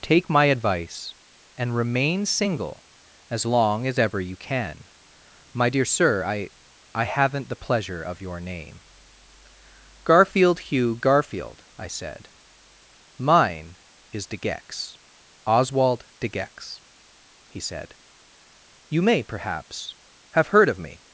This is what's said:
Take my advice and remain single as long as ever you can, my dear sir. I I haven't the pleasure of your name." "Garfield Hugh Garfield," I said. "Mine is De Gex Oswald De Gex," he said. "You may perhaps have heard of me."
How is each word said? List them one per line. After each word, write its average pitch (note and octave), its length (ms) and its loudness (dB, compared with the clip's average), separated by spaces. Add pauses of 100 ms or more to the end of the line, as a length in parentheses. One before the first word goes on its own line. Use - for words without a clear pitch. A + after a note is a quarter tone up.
Take - 300 2
my D3 140 6
advice A2 680 -2 (440)
and A#2+ 180 -2
remain B2+ 500 0
single E3+ 600 -4 (440)
as A2+ 160 -2
long A#2 400 2
as C3 140 -2
ever A2 200 0
you F#2 160 -6
can, G2+ 500 -6 (680)
my A#2+ 160 2
dear C3 160 0
sir. A2+ 400 2
I G#2 240 -4 (460)
I A2+ 80 -2
haven't C#3 460 -2
the C3 140 -8
pleasure G2 380 -2
of F2 180 -10
your F2+ 220 -10
name." E2+ 400 -12 (1200)
"Garfield F3+ 560 6
Hugh B2 360 0
Garfield," A#2+ 720 0 (120)
I - 80 -12
said. - 440 -12 (920)
"Mine G2+ 580 2 (340)
is G#2 160 -8
De G#2 120 -8
Gex - 580 -8 (500)
Oswald B2+ 600 2 (120)
De A#2 100 -4
Gex," - 520 -10 (680)
he G2 100 -12
said. - 340 -10 (920)
"You D#3+ 140 0
may G3 200 2
perhaps - 760 -10 (340)
have D#3+ 180 2
heard G#3 220 6
of F#2+ 80 -6
me." E2 240 -14 (120)